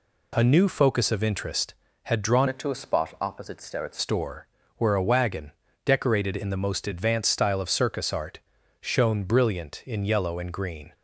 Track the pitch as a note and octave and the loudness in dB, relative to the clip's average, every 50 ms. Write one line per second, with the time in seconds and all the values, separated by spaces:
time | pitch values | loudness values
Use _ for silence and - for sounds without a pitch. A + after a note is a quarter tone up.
0 | _ _ _ _ _ _ - A#2 A#2 A#2+ C3+ E3+ G3+ F#3 - - C#3+ C3+ - - | _ _ _ _ _ _ 2 4 4 6 6 6 6 4 4 4 4 4 4 2
1 | A2+ - A#2 G2 A2 A2 G2+ - - E2+ D2+ - - - - _ _ _ _ _ | 0 0 0 0 0 0 0 -2 -4 -6 -4 -4 -6 -6 -10 _ _ _ _ _
2 | _ - A#2 A2 G2+ A2 A#2 B2+ C3+ C3 B2+ - - C#3+ C3 - - _ - D#2+ | _ -2 -2 -2 2 2 4 4 4 2 -2 -4 -4 -4 -4 -4 -4 _ 0 0
3 | D#2+ - - - - G2+ - - G2 - F#2 - - - - D#2 D2+ D2 - - | 0 -2 -4 -4 -4 -4 -4 -8 -12 -12 -12 -12 -12 -8 -6 -6 -6 -6 -6 -8
4 | - - A2+ F#2 D#2+ C#2+ C2+ D2 - _ _ _ _ _ _ _ A#2 A2 G2+ G2 | -2 -2 0 -2 -2 -4 -8 -12 -16 _ _ _ _ _ _ _ 0 2 2 2
5 | F#2 G2+ A#2+ B2+ B2+ G#2+ G2 E2 C#2+ D2 _ _ _ _ _ _ _ - C3+ C3 | 2 2 2 2 2 0 -4 -6 -10 -12 _ _ _ _ _ _ _ 0 0 2
6 | - C3 A2+ G#2 G2 G2 F#2 - G2 G2 G2 F#2+ G2 G2+ G2 - - G#2 F#2 E2+ | 2 2 2 2 2 0 -2 -2 -4 -2 -2 0 -2 -2 -2 -2 -4 -6 -6 -2
7 | F#2+ A2+ A2+ A2+ G#2 - - - A#2 G2+ G2 F#2+ F#2+ - - - C3 A2+ - G#2+ | 0 0 0 0 0 -2 0 2 2 0 2 -2 -2 -4 0 0 0 0 0 -4
8 | - - - E2 D2+ D#2 - - _ _ _ _ _ _ _ _ - - - - | -6 -4 -4 -4 -6 -6 -12 -18 _ _ _ _ _ _ _ _ -8 -2 2 2
9 | A#2+ A2+ A2 G#2 G2 F#2 A2+ B2+ B2+ A2+ G2 F2 E2 D2 - - - C3+ A#2 G2+ | 2 2 2 0 0 2 2 4 4 2 0 -2 -6 -8 -12 -16 -10 -6 -4 -2
10 | G2 G2 G#2+ G#2 F#2 E2+ E2+ F2 F2 F2 F2 - G2 F2+ E2 D2+ D2+ D#2 - _ | 0 2 2 0 0 -2 -4 -4 -6 -6 -4 -4 -6 -6 -6 -10 -14 -16 -20 _